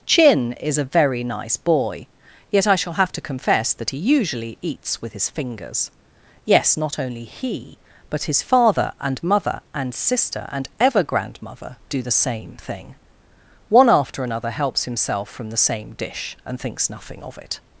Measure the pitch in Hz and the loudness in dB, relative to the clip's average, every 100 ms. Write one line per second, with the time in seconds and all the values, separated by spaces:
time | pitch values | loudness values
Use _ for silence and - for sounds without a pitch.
0 | - - 311 170 120 - 147 147 139 175 | 2 6 8 6 0 -4 -2 -2 2 4
1 | 143 123 120 104 104 - - 156 113 80 | 4 2 -4 -4 -4 -4 2 2 2 -4
2 | - _ - - _ 202 202 185 180 160 | -10 _ -20 -20 _ 2 4 2 2 0
3 | 185 - - 131 - 151 113 - 113 139 | -2 -2 -6 -4 2 2 2 -4 -4 -2
4 | 202 294 190 120 113 - 170 - - - | 2 2 2 -4 -6 -6 -6 -6 -8 -6
5 | 113 - - - 127 113 73 - - _ | -8 -4 -4 -4 -6 -6 -8 -6 -6 _
6 | _ _ _ _ - 175 - - 151 - | _ _ _ _ 4 4 4 0 -2 -2
7 | 131 117 117 - 262 160 82 - _ - | -4 -6 -12 -8 -6 -6 -8 -18 _ -20
8 | - 151 - 143 - 254 233 160 110 - | -6 -6 -2 -4 2 6 6 4 -2 -4
9 | 139 131 170 202 - - _ 147 127 - | -6 -4 0 0 0 -6 _ -6 -6 -4
10 | - 247 - 107 - 139 131 _ 254 233 | -2 0 -2 -6 -6 -8 -8 _ 4 4
11 | - 113 107 113 107 120 120 127 - 139 | 2 -2 -2 -10 -14 -12 -14 -14 -4 -4
12 | 123 - 135 113 - - - 95 - 131 | 0 0 0 -4 -8 -14 -10 -10 -10 -20
13 | _ _ _ _ _ _ _ 220 262 170 | _ _ _ _ _ _ _ 6 8 6
14 | 131 - 123 113 117 113 143 - - 117 | 4 -4 -4 -2 -4 -2 -2 -2 -4 -4
15 | - 104 104 - 110 117 - 110 113 113 | -2 -2 -4 -8 -6 0 0 -2 -8 -10
16 | 107 - - - - 123 127 - - 110 | -8 -8 -10 -12 -10 -6 -6 -4 -6 -6
17 | - - - - - - _ _ | -12 -12 -12 -14 -12 -12 _ _